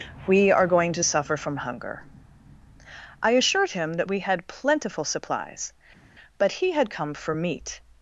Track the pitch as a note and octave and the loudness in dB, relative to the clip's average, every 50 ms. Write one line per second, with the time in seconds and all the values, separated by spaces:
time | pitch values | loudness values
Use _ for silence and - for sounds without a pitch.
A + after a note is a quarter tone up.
0 | - - - - - - F#3+ G3 G3+ G3 - - F#3 F3 F3+ F3 E3+ F3 E3 F3 | -18 -18 -18 -8 0 4 6 6 6 6 6 6 4 4 4 4 4 2 0 0
1 | E3+ - - D3+ D3 - D#3 C#3+ - D#3 C#3+ C3 B2 B2 B2 A#2 - G2 - - | 0 0 0 0 0 0 -4 -4 -4 -6 -6 -4 -6 -8 -8 -8 -10 -10 -10 -12
2 | - - - - - - - - - - - - - - - - - - - - | -14 -20 -20 -20 -20 -20 -20 -20 -20 -20 -20 -20 -20 -20 -20 -20 -20 -20 -20 -18
3 | - - - - - A3 A#3+ B3+ B3 - - G4 G4+ F4+ - F#3 D#3+ D#3 E3 E3+ | -20 -20 -8 0 2 4 4 4 4 4 2 2 0 0 0 -4 -4 -2 -2 -2
4 | - F#3 G3 G3+ F3+ G3+ F#3+ F3 - - - - - C#4 D4+ D4+ - G#3 - - | -2 -2 -2 -4 0 0 0 0 -2 -12 -16 -2 2 2 2 2 0 -4 -4 -4
5 | D3 - - - - - C#3 G#2+ D#2 C#2+ - - - - _ _ _ - - - | -4 -4 -4 -6 -4 -4 -4 -4 -4 -8 -10 -12 -12 -12 _ _ _ -20 -20 -20
6 | - - - - - _ _ _ G3+ G3 - - F#4 F#4 E4+ D4+ B3+ - - - | -20 -20 -20 -20 -20 _ _ _ 0 0 0 0 -2 0 2 2 0 0 -2 -6
7 | D#3 D3 D3 - - - D#3 D#3 E3+ F3+ D3 - - - - - _ - - _ | -6 -6 -6 -6 -6 -4 -4 -2 -2 -4 -4 -6 -8 -14 -14 -14 _ -20 -20 _